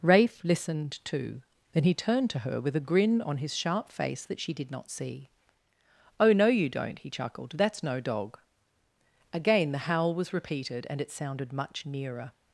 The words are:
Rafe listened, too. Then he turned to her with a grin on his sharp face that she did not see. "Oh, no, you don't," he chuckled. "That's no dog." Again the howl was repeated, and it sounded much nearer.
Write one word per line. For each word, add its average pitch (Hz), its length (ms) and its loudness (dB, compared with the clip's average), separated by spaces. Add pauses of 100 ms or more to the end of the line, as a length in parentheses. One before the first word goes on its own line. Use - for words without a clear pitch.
Rafe 196 420 6
listened, 160 600 0
too. 127 400 -6 (300)
Then 160 100 2
he 175 100 6
turned 240 380 0
to 139 80 -4
her 117 200 -4
with 131 160 -4
a 156 40 0
grin 196 420 2
on 143 160 -4
his 143 180 -6
sharp 180 360 -4
face 135 340 -6
that - 140 -8
she - 140 -6
did 135 180 -8
not 131 180 -12
see. 131 400 -10 (920)
"Oh, 220 140 8
no, 202 140 6
you 214 220 4
don't," 123 300 -6
he - 100 -14
chuckled. 127 460 -8
"That's 202 280 0
no 131 180 -4
dog." 110 380 -6 (920)
Again 170 400 2
the 139 60 -2
howl 165 360 0
was 175 200 -4
repeated, 131 560 -6
and 139 100 -6
it 143 120 -6
sounded 135 420 -8
much - 340 -6
nearer. 135 460 -8 (220)